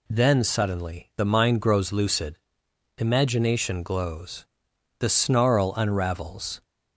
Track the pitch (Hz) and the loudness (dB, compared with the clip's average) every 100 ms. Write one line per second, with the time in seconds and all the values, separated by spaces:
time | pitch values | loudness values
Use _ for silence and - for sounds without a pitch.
0 | _ 110 127 139 113 - 101 87 85 87 | _ 2 4 4 2 -2 -2 -4 -8 -12
1 | - - 104 110 117 117 113 101 95 101 | -12 -4 2 4 4 2 2 2 2 -2
2 | 101 - 76 80 _ _ _ _ _ - | -2 -2 -6 -12 _ _ _ _ _ -4
3 | 113 123 139 120 117 117 - 92 85 92 | 0 2 2 2 0 0 -2 -6 -4 -4
4 | 87 82 92 - _ _ _ _ _ _ | -4 -8 -14 -16 _ _ _ _ _ _
5 | 117 - - 127 127 113 95 110 107 101 | -2 0 2 4 4 4 2 0 0 0
6 | 92 90 82 95 - - _ _ _ | 0 -4 -8 -10 -12 -12 _ _ _